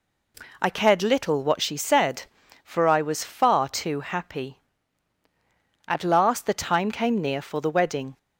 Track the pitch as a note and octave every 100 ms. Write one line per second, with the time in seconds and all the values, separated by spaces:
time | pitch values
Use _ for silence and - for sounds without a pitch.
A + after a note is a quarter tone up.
0 | _ _ _ - - - G3 - A3 F#3+
1 | G3+ F#3 - D3 C#3 - - D3 - C#4+
2 | D#3 B2+ - _ _ - _ - E3 D#3
3 | D3+ D#3 - - B3+ F3 C3+ - E3 C#3+
4 | - F3+ - D3+ C3+ - _ _ _ _
5 | _ _ _ _ _ _ _ _ - E3+
6 | F3+ E3+ G3+ B3 - - - E3+ G3+ -
7 | A#3 A3+ C#3+ C#3 - D3+ D#3 E3+ F3 D3
8 | C3 C3 _